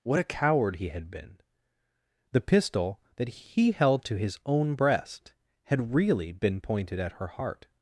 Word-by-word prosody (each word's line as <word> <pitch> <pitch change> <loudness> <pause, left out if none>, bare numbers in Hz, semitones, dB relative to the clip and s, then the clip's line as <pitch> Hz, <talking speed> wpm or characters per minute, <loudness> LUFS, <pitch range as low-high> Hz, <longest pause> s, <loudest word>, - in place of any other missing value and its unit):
What 135 +7 +2
a 180 - +3
coward 145 - +2
he 90 -3 -6
had 85 -1 -11
been. - - -15 0.9
The 130 - +4
pistol 110 - +2 0.2
that 125 0 -3
he 130 - +1
held 135 -8 +3
to 110 - -4
his 100 -2 -4
own 145 +1 +1
breast 140 +1 0 0.3
had 125 -3 -1
really 140 - +2
been 95 +1 -1
pointed 95 -3 -4
at 90 -2 -5
her - - -8
heart. - - -8
125 Hz, 170 wpm, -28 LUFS, 95-145 Hz, 0.9 s, The